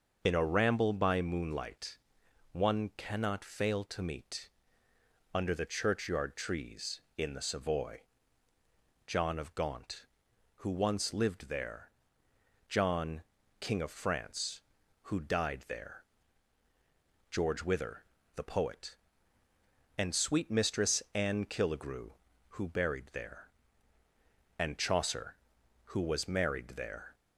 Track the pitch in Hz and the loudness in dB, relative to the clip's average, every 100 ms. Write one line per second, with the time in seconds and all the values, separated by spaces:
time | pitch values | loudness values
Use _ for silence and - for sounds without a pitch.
0 | _ _ 95 87 80 95 113 117 110 101 | _ _ 2 4 4 6 4 4 2 4
1 | 95 92 85 87 82 73 62 - - - | 4 4 2 0 0 -2 -6 -10 -12 -12
2 | _ _ _ _ - 87 104 107 107 - | _ _ _ _ -12 2 4 4 0 -6
3 | - 107 107 101 - - 104 101 101 - | -6 -2 0 -2 -8 0 2 2 -2 -4
4 | 90 67 - - - _ _ _ _ _ | -4 -4 -8 -12 -12 _ _ _ _ _
5 | _ _ _ 92 92 82 80 - 107 95 | _ _ _ -2 0 0 -2 0 0 0
6 | - 82 71 - - 85 58 55 - - | 0 0 -2 -4 -4 -4 -4 -10 -10 -10
7 | _ - 76 65 - 73 69 76 62 57 | _ -4 -4 -4 -6 -4 0 0 0 -10
8 | _ _ _ _ _ _ _ _ _ _ | _ _ _ _ _ _ _ _ _ _
9 | - 92 82 80 76 - 78 64 - - | -2 2 2 0 -4 -2 -2 -2 -12 -16
10 | - _ _ _ _ - 104 90 104 104 | -16 _ _ _ _ -8 -4 2 2 2
11 | - 98 113 87 69 71 60 55 - _ | -2 2 2 0 -6 -4 -4 -8 -16 _
12 | _ _ _ _ _ _ _ 107 95 87 | _ _ _ _ _ _ _ 2 4 2
13 | 80 80 - _ _ _ - 101 78 - | 0 -6 -10 _ _ _ -2 0 0 -2
14 | 98 78 53 - - - _ _ _ _ | 0 0 -2 -6 -6 -8 _ _ _ _
15 | - 98 73 90 78 69 - 58 - - | -4 -4 2 2 2 -2 -8 -8 -8 -16
16 | _ _ _ _ _ _ _ _ _ _ | _ _ _ _ _ _ _ _ _ _
17 | _ _ _ - 80 76 82 90 58 55 | _ _ _ 0 2 0 2 0 0 -8
18 | _ _ _ - - 101 71 - - - | _ _ _ -10 -2 0 0 -4 -14 -16
19 | _ _ _ _ _ _ _ _ _ - | _ _ _ _ _ _ _ _ _ -2
20 | 92 - - 151 160 110 104 - 101 - | -2 0 2 0 4 2 4 2 2 2
21 | - 104 101 104 98 - 92 78 69 65 | 0 0 0 0 -2 2 2 2 -4 -8
22 | 57 - _ _ _ - 92 90 87 67 | -10 -16 _ _ _ -6 -4 0 0 -2
23 | 67 - 58 - - _ _ _ _ _ | -6 -10 -10 -14 -18 _ _ _ _ _
24 | _ _ _ _ _ - 82 73 - 92 | _ _ _ _ _ -4 -4 -2 2 2
25 | - - - - _ _ _ _ - 101 | 2 -6 -10 -16 _ _ _ _ -6 -2
26 | 82 76 - 92 82 65 62 - 57 58 | 0 0 0 2 2 0 -6 -8 -8 -8
27 | - _ _ | -12 _ _